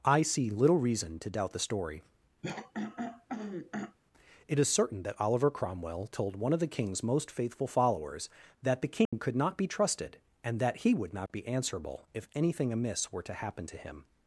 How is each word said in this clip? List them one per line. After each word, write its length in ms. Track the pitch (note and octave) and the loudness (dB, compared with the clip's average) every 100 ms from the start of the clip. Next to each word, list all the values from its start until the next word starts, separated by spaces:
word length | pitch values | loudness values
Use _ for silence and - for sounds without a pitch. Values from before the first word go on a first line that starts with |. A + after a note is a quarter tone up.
I 200 | - D3 | 6 4
see 260 | D#3 - A#2 | 4 2 0
little 300 | G#2 C#3+ F3 | 6 6 6
reason 400 | A#2+ A2 E2 D#2+ | 4 2 -2 -6
to 100 | G#2+ | -4
doubt 240 | G2+ F#2+ | -2 -2
the 80 | - | -2
story. 420 | - G#2 E2 D#2 _ _ _ _ - - - - G#3+ - A#3 A#3 _ G#3+ G#3 F3+ - G#3 - _ _ _ - - - | -2 -2 -2 -6 _ _ _ _ -10 -10 -8 -8 -6 -6 -8 -10 _ -8 -6 -8 -8 -8 -8 _ _ _ -20 -20 -2
It 120 | D3 | 2
is 140 | C#3+ | 4
certain 300 | - C#3+ G2 | 4 2 0
that 180 | F#2+ - | -6 0
Oliver 300 | G#2+ A#2+ C#3+ | 2 6 4
Cromwell 560 | - F#2+ F#2 E2 E2+ F#2+ | 2 -4 -4 -6 -6 -6
told 280 | - G2+ | -4 -4
one 200 | G2 A#2+ | -2 0
of 60 | D#3+ | 2
the 60 | E3 | 0
King's 360 | - G#2 F#2 | 0 -2 -2
most 280 | A2+ C#3 - | 0 0 -2
faithful 360 | - A#2+ - C3+ | -4 -4 -2 0
followers 640 | - B2 F#2 D2 D2 - - - _ | 4 4 4 -4 -8 -12 -14 -20 _
that 180 | C3 B2+ | 0 2
the 60 | D3 | -2
King 320 | - A3+ A2+ | 2 2 2
could 180 | - A#2+ | 0 2
not 220 | D#3 - | 0 0
be 80 | F#2+ | -4
trusted, 500 | - - - - - _ _ | 2 0 0 -6 -12 _ _
and 160 | A#2 A#2 | -4 2
that 160 | B2 - | 0 2
he 180 | A3+ | 2
would 180 | G#3 F2+ | 2 0
not 180 | F#2+ F#2+ | -4 -4
be 160 | G#2 A#2 | -6 -2
answerable 600 | B2+ - F#2 D2+ C2 - | -2 -2 -4 -6 -10 -8
if 120 | A2+ - | -10 -6
anything 380 | C#3+ E3+ - C3 | 0 0 2 0
amiss 400 | A2+ A#2+ F#2+ - | 2 0 -2 -4
were 100 | F2+ | -6
to 120 | E2+ | -8
happen 320 | F#2 G#2+ - E2 | -6 -6 -6 -10
to 100 | - | -10
him. 300 | D#2 D2+ - _ | -12 -14 -18 _